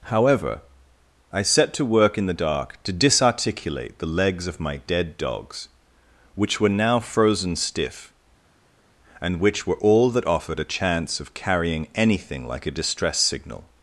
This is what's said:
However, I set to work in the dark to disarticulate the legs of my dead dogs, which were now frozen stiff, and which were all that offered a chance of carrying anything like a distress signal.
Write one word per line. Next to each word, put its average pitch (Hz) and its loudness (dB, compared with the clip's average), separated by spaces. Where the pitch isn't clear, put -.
However, 110 2
I 98 -2
set - 2
to 147 -2
work 110 4
in 104 0
the 92 -2
dark 78 -2
to 98 -6
disarticulate 104 0
the 85 -4
legs 87 0
of 82 -8
my 73 -4
dead 85 -2
dogs, 60 -8
which 101 -2
were 104 4
now 110 2
frozen 101 0
stiff, - -6
and 85 -2
which 104 0
were 87 0
all 110 4
that 120 -2
offered 80 -2
a 76 -4
chance 85 -2
of 78 -14
carrying 85 -2
anything 95 0
like 62 -8
a 76 -4
distress - -4
signal. - -4